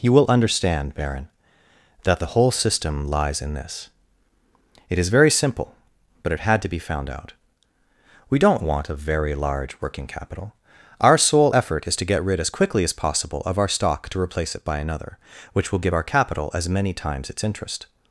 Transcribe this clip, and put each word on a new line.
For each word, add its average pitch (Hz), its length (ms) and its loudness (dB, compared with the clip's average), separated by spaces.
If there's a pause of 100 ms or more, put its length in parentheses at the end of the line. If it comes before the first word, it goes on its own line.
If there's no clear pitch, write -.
"You 120 100 4
will 135 160 8
understand, 90 680 2
baron, 71 340 -6 (760)
that 90 140 2
the - 140 -6
whole 120 160 4
system 73 580 -2
lies 73 320 -2
in 69 140 -6
this. - 380 -12 (960)
It 90 80 0
is 90 160 0
very 147 160 8
simple, - 480 -2 (460)
but 80 80 -2
it 78 80 -4
had 107 240 2
to 92 60 -6
be 85 100 -6
found 71 280 -6
out. - 260 -12 (960)
We 135 100 0
don't 185 240 4
want 76 260 -2
a 80 60 -6
very 76 400 -2
large 69 440 -4
working - 280 -8
capital; - 480 -12 (440)
our 143 200 6
sole 151 360 4
effort 82 320 0
is - 120 -4
to 87 100 -4
get 87 160 2
rid 92 160 0
as 78 100 -2
quickly 185 360 2
as - 80 -2
possible - 480 -4
of 92 160 -2
our 101 100 2
stock 85 440 -2
to 92 100 -2
replace 87 340 -4
it - 80 -12
by 78 140 -2
another, 76 400 -6 (340)
which - 220 0
will 95 60 0
give 87 160 0
our 82 100 0
capital - 500 0
as 85 160 -2
many 95 240 0
times 69 380 -6
its - 120 -8
interest. - 440 -8 (240)